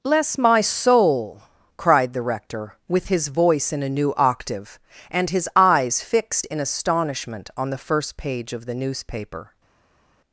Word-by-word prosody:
"Bless 305 +3 +1
my 230 -4 +5
soul!" 200 - +2 0.3
cried 125 -1 +4
the 125 -2 -4
rector, 110 -3 -7
with 180 +2 -1
his 175 -6 +1
voice 160 0 +2
in 145 -2 -4
a 135 - -3
new 140 +1 -1
octave, 120 -5 -1 0.3
and 180 +1 -1
his 185 -1 -1
eyes 160 -10 +5
fixed 225 -1 -1
in 155 -1 -6
astonishment 140 - -3
on 130 +1 -4
the 135 - -8
first 150 -2 -2
page 120 -5 -7
of 120 -1 -9
the 120 0 -7
newspaper. 125 -4 -8
140 Hz, 150 wpm, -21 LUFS, 125-180 Hz, 0.3 s, my